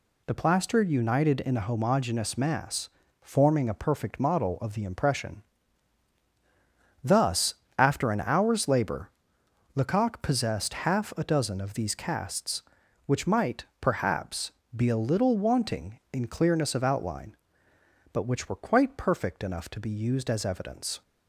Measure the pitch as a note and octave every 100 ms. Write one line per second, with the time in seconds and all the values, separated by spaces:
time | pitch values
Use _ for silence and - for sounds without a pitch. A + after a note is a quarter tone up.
0 | _ _ - A#2+ D#3+ F#3 - A#3 G3 C#3
1 | A2+ B2+ D#3 C3+ C3 B2 G2 A#2 A2+ C3+
2 | A#2+ A#2 G#2+ - C#3+ C3+ - - - _
3 | _ _ - - C#3+ D3+ B2 G#2 - C#3+
4 | A2 - C3+ F3 G2 F2+ A2 G#2+ G2+ F#2
5 | C#3+ C3 F2 G#2 _ _ _ _ _ _
6 | _ _ _ _ _ _ _ _ _ _
7 | C3 G#3 C3+ F2+ - - _ - C3+ -
8 | B2 G#2 A2 D#3 A3 A3 - C3 A2 C2+
9 | F2 _ _ _ _ _ _ C#3 C3 F#3+
10 | A3+ - - B2+ A2+ G#2+ - - D#3+ G3+
11 | G#3 - - D3+ G#2 F#2+ F#2+ G2+ G#2+ -
12 | - C#3 F#2+ - - - _ _ _ _
13 | - C#3 - A3+ D#3+ - - _ C3+ -
14 | G2 E2+ - - - _ _ A#2 A#2+ A2+
15 | A2 F3+ B3+ A3 G#3+ B3 A3 - F2+ -
16 | _ C3+ A#2+ - E3+ E3 C#3+ B2+ B2+ C#3
17 | F2 C2+ E2+ - _ _ _ _ _ _
18 | _ - G#2+ B2+ - G2+ - A#3+ C4+ -
19 | - F3 F#2+ - G2 F2 - - A2 G#2
20 | A2+ C3+ B2+ A2 G2+ F#2 - B1+ - -
21 | _ _